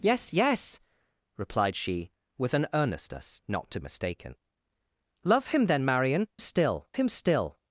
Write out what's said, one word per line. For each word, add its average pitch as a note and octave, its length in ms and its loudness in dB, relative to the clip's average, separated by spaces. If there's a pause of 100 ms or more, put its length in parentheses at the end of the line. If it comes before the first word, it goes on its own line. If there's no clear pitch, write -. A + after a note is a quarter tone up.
"Yes, A#3 320 0
yes!" A#3 460 2 (580)
replied G2+ 380 0
she, F2 360 -4 (260)
with B2+ 160 0
an D3 200 2
earnestness C#3 760 -2
not G2 240 -4
to - 100 -6
mistaken. C#2 540 -6 (880)
"Love A#3 260 2
him, C4+ 180 2
then, C#3 180 2
Marian! C3+ 420 2 (100)
still A#2+ 580 0
him C4 120 0
still! A#2+ 500 0 (140)